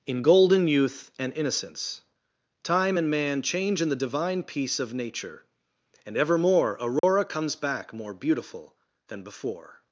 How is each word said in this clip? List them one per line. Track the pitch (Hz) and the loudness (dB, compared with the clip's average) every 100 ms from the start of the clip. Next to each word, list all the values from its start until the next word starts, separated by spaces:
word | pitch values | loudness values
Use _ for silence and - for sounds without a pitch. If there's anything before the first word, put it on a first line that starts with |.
| - | -4
In | 127 | 2
golden | 131 185 185 190 170 | 6 8 8 6 4
youth | 143 135 - - - | 4 2 -2 -18 -8
and | 131 151 | -6 -4
innocence | 147 - 87 76 - - _ _ _ _ _ _ | -4 -4 -6 -12 -12 -12 _ _ _ _ _ _
time | - 175 190 185 | -2 0 2 0
and | 160 | 0
man | 151 143 139 | 0 0 -2
change | 131 180 196 180 | -4 -4 -2 0
in | 160 | -2
the | 131 | -2
divine | 127 139 175 185 | -2 -2 -2 -4
peace | 175 143 127 - | -6 -6 -4 -4
of | 120 | -6
nature, | 127 120 - 92 78 _ _ _ _ _ _ - | -6 -8 -8 -12 -14 _ _ _ _ _ _ -6
and | 110 | -2
evermore | 147 170 175 185 120 101 | 2 4 4 4 2 0
Aurora | 120 135 180 196 196 | -2 2 4 2 0
comes | 156 156 - | -4 -4 -4
back | 143 127 - | -4 -6 -8
more | 113 104 | -10 -10
beautiful | 95 143 147 - 90 76 _ _ _ _ | -6 -2 -2 -2 -16 -16 _ _ _ _
than | 101 | -14
before. | 95 - 131 90 80 - _ | -12 -8 -8 -8 -14 -20 _